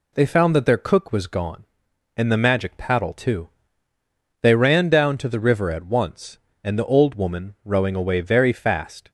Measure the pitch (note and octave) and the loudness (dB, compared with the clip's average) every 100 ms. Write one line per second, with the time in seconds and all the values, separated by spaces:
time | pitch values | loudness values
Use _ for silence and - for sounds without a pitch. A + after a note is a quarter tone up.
0 | _ - C#3+ E3+ E3+ D3+ C3 A#2 - G3 | _ -2 0 2 2 2 2 0 2 0
1 | - G#2 F2+ F#2+ E2+ - - _ _ _ | 0 -6 -4 -6 -6 -10 -20 _ _ _
2 | _ - A#2 A2 A#2+ B2+ F#2 - - B2 | _ -4 0 2 2 0 -4 -10 -4 -4
3 | F2+ - - G2+ E2 _ _ _ _ _ | -4 -6 -6 -6 -8 _ _ _ _ _
4 | _ _ _ _ A#2 A#2 C3 D#3+ F3+ D#3 | _ _ _ _ 2 4 4 2 4 2
5 | D3 C#3+ B2 A2+ A#2 G#2+ F#2 D#2+ F2 A#2+ | 2 -2 -6 -2 0 0 -2 -6 -4 -2
6 | F2+ - - - _ _ G#2 G#2+ A2 C3+ | -2 -8 -20 -20 _ _ -6 -4 2 2
7 | D3 G2+ F#2 F2 F#2+ - G#2 G2 F#2+ F#2+ | 2 0 -6 -6 -10 -16 -2 0 0 -2
8 | F#2 F#2 F2 A#2 B2+ A#2 A2+ G2+ - - | -2 -4 0 2 2 0 -2 -2 -6 -18
9 | _ | _